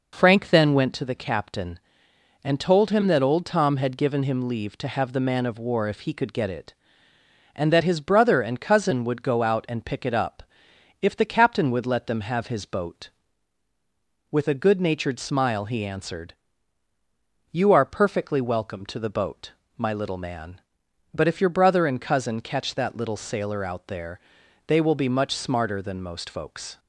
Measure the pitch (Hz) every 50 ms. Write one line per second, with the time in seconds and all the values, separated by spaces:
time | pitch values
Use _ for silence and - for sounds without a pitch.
0 | _ _ - - - 180 190 202 - - - 160 156 147 143 139 131 127 - -
1 | 143 123 127 - - - 120 107 - - - 110 90 87 87 - _ _ _ _
2 | _ _ _ _ _ _ _ _ - 131 143 135 - 180 185 196 220 208 202 214
3 | 202 196 170 139 131 131 151 175 175 - - 170 151 143 143 131 135 135 127 -
4 | 147 139 143 143 135 139 131 127 127 123 123 113 104 104 - _ - 131 - 139
5 | 131 127 123 135 131 131 127 127 123 123 107 113 117 123 120 113 107 104 101 -
6 | - 160 151 - 139 104 - 123 110 95 90 73 - - _ _ _ _ _ _
7 | _ _ _ _ _ _ _ _ _ _ _ - 147 156 160 165 151 180 180 156
8 | 143 - 190 214 240 233 185 135 107 110 123 - - - 208 214 196 196 143 123
9 | 117 120 123 120 - 139 120 117 117 113 113 113 - - 120 113 - - 143 -
10 | - 127 117 113 95 78 _ - - _ _ _ _ _ _ _ _ _ _ _
11 | - 202 - - 220 - - 220 233 233 - - 165 131 120 123 113 123 127 117
12 | _ - 113 113 104 110 127 120 110 - 123 107 92 _ - 98 87 85 - _
13 | - - _ _ _ _ _ _ _ _ _ _ _ _ _ _ _ _ _ _
14 | _ _ _ _ _ _ - 151 143 156 143 127 - 196 208 180 185 165 156 147
15 | - 147 127 - - - 147 135 131 127 113 101 104 104 127 113 104 98 98 95
16 | - - 92 82 85 85 - _ _ _ _ _ _ _ _ _ _ _ _ _
17 | _ _ _ _ _ _ _ _ _ _ - 165 190 208 190 147 131 - - -
18 | 208 196 - 180 - - 156 139 123 117 117 113 107 - - 98 98 - - 120
19 | 107 110 95 110 98 80 - _ - - _ _ _ _ _ - 117 110 107 104
20 | 104 92 95 92 90 87 87 82 78 85 90 - _ _ _ _ _ _ _ _
21 | _ _ - 151 156 165 165 - 196 185 156 190 185 190 185 180 170 147 127 120
22 | - - 151 135 120 123 110 113 - - - 135 - - - - 123 110 - 110
23 | 117 110 107 101 - - - 107 101 104 104 101 98 90 90 90 _ - 98 87
24 | 85 85 87 - _ _ _ _ _ _ _ _ _ - 151 165 156 160 156 135
25 | 143 127 123 131 139 - - - - - 131 117 117 101 104 98 92 98 92 92
26 | 92 87 85 82 - - - 90 76 - _ - - - - _ _